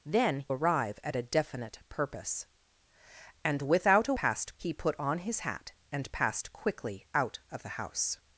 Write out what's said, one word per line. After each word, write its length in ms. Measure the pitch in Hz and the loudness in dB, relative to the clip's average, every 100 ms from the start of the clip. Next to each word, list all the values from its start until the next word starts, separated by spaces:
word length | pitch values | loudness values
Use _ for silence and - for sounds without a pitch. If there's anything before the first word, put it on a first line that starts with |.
Then 400 | 147 202 247 139 135 | 2 2 2 0 -2
arrive 480 | 131 165 156 110 - | 2 2 2 0 -4
at 120 | 143 135 | -4 -2
a 60 | |
definite 580 | 120 156 147 123 113 - _ | 2 0 2 -6 -8 -12 _
purpose; 580 | - 143 104 92 - - _ _ _ _ _ - - - _ | -4 -2 -4 -8 -8 -10 _ _ _ _ _ -20 -20 -20 _
and 180 | 156 143 | -2 0
without 460 | 139 180 202 196 226 | 4 4 8 6 6
a 60 | |
passed 400 | 269 127 110 - - | 0 0 -2 -8 -6
he 160 | 170 | -6
put 260 | 156 160 - | 0 -2 0
on 220 | 143 165 | -2 -2
his 200 | 185 226 | -4 -4
hat 320 | 262 - - - _ | -6 -6 -10 -20 _
and 180 | 143 131 | -6 -6
passed 400 | - 120 - - | 0 0 0 -12
quickly 540 | - 214 - 117 95 _ | -4 -4 -4 -8 -8 _
out 260 | 151 120 - _ | 0 0 -4 _
of 120 | 151 | -12
the 180 | - - | -10 -8
house. 400 | 104 - - - _ | -6 -4 -6 -6 _